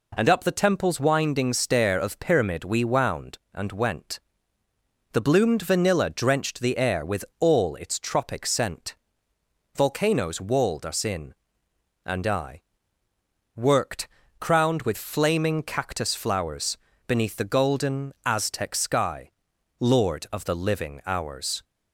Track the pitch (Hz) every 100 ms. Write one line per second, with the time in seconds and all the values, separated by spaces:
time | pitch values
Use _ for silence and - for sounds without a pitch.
0 | _ - 113 180 175 - 202 190 185 156
1 | 143 156 156 139 127 120 - 123 110 92
2 | 101 - - 165 104 82 87 113 117 127
3 | 123 80 64 - _ - 101 92 117 78
4 | _ - _ _ _ _ _ _ _ _
5 | _ - 113 175 226 233 175 185 180 175
6 | 87 - 117 139 - - 120 123 127 87
7 | 80 101 - _ 165 143 87 71 85 -
8 | - 151 - 92 - - 110 82 - -
9 | _ _ _ _ _ _ _ - 139 -
10 | 208 175 85 82 95 135 113 76 80 -
11 | 110 90 69 - _ _ _ _ _ _
12 | - 92 101 98 69 73 _ _ _ _
13 | _ _ _ _ _ - 127 139 - -
14 | - _ _ _ - 165 160 160 123 104
15 | - 151 151 160 160 156 - - - -
16 | 120 - 113 95 82 71 - - _ _
17 | - 120 110 - 101 131 135 139 139 135
18 | 139 - 123 110 - - 101 - - 127
19 | 95 71 64 _ _ _ _ _ 123 127
20 | 98 76 - 107 - 87 95 101 78 71
21 | - 92 78 65 - - _ _ _